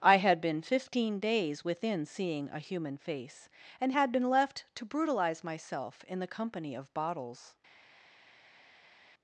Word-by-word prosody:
I 195 +1 +12
had 185 -4 +6
been 160 -2 0
fifteen 240 0 +1
days 200 -9 +1
within 175 0 -1
seeing 150 -3 -3
a 155 - -7
human 150 -3 -5
face, 145 -3 -8 0.3
and 255 +1 +2
had 275 -1 +4
been 250 0 +3
left 270 +1 +4
to 245 - -8
brutalize 215 - +1
myself 160 -1 -7
in 185 0 -5
the 185 - -3
company 185 -9 -6
of 135 +1 -11
bottles." 150 -6 -5
180 Hz, 145 wpm, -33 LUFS, 155-230 Hz, 0.3 s, I